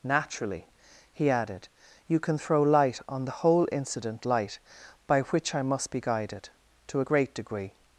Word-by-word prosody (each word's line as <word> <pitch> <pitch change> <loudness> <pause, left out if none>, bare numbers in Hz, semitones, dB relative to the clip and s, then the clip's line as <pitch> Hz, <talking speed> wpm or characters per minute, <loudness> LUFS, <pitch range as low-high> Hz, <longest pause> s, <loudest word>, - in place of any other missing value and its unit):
"Naturally," - - -1 0.5
he 150 - +2
added, 110 -8 -1 0.4
"you 165 -1 +3
can 155 -1 -1
throw 150 -1 +3
light 145 -4 +5
on 135 -1 -5
the 130 - -5
whole 170 +4 +4
incident 125 -4 -5
light 115 -5 0 0.5
by 140 -2 +5
which 160 +6 -1
I 140 -3 -1
must 135 0 -1
be 130 - -3
guided, 110 -4 -4 0.4
to 140 - -1
a - - +3
great 135 -1 +2
degree." 100 -2 -8
135 Hz, 165 wpm, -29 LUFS, 115-150 Hz, 0.5 s, light